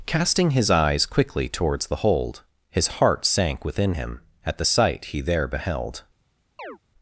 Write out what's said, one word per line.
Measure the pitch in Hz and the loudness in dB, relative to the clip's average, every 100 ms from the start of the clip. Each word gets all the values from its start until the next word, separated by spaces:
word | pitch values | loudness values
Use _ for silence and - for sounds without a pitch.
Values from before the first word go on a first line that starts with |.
Casting | - 156 175 - 175 | -2 -2 0 2 4
his | 131 104 | 2 4
eyes | 85 76 73 | 4 4 2
quickly | - - 131 - 64 | 0 0 0 -2 -4
towards | - 85 71 - | -2 -2 -2 -4
the | - | 0
hold, | 107 76 60 - _ _ _ | 2 2 -2 -8 _ _ _
his | 92 - | -2 -2
heart | - 123 76 | 2 2 2
sank | - - 85 67 | 0 0 0 -2
within | 76 - 98 | -6 -2 -2
him | 82 58 58 _ _ | -2 -6 -10 _ _
at | 80 - | -8 -4
the | |
sight | 82 - 107 60 - | 0 2 2 0 -6
he | 76 | -6
there | 69 85 65 | 0 0 0
beheld. | 71 - 69 58 - _ _ _ _ _ - 698 370 _ _ | -4 -4 -4 -6 -10 _ _ _ _ _ -18 -16 -18 _ _